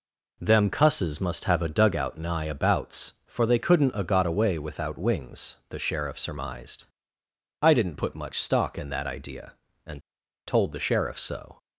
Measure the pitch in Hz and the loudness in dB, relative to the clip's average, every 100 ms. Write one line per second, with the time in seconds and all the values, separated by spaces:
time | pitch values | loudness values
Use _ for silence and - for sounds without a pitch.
0 | _ _ _ _ 87 110 101 - 151 - | _ _ _ _ 4 4 4 4 4 4
1 | 85 76 90 - - 87 80 76 107 80 | -2 0 -2 -2 2 2 2 4 4 2
2 | 67 76 82 82 78 71 95 85 - - | -4 -4 -4 -2 -2 0 2 2 0 -6
3 | - _ _ - 113 120 - 170 139 - | -6 _ _ -2 2 2 4 4 4 0
4 | 87 95 87 85 110 82 76 - 78 76 | 2 2 2 2 2 0 -4 -4 -6 -2
5 | 101 90 62 50 - - _ 76 - 80 | -2 -2 -4 -8 -10 -10 _ -8 -4 -4
6 | 73 - - 76 67 62 - - - _ | -4 -6 -8 -6 -8 -8 -12 -14 -16 _
7 | _ _ _ _ _ _ 160 139 92 80 | _ _ _ _ _ _ 4 4 2 -2
8 | - 76 71 - - 127 87 - 73 69 | -6 -4 -6 -4 0 0 0 -4 -6 -4
9 | 69 67 67 65 - _ _ _ - 73 | -4 -8 -10 -12 -14 _ _ _ -14 -14
10 | _ _ _ _ - 117 95 - - 113 | _ _ _ _ 0 0 0 -2 0 0
11 | 67 - - 67 50 - _ | 0 -4 -6 -6 -10 -20 _